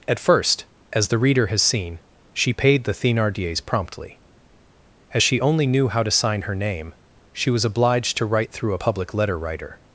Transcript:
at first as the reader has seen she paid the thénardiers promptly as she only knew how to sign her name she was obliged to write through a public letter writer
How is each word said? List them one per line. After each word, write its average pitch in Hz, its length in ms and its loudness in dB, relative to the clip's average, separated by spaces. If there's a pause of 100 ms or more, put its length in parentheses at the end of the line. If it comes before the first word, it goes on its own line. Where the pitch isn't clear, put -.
at 120 120 0
first - 460 2 (280)
as 107 160 2
the 117 100 2
reader 127 280 4
has 104 140 0
seen 85 380 -2 (340)
she - 200 -2
paid 135 320 2
the 104 80 -2
thénardiers 104 720 -2
promptly - 560 -6 (920)
as 117 100 2
she 127 200 2
only 151 260 2
knew 131 220 2
how 113 140 0
to 107 80 0
sign 107 320 0
her 101 120 -4
name 95 400 -6 (380)
she - 180 -2
was 120 140 2
obliged 120 520 2
to 113 100 0
write 110 260 0
through 107 220 -2
a 90 40 -4
public 95 380 -2
letter 104 240 0
writer 80 420 -8 (140)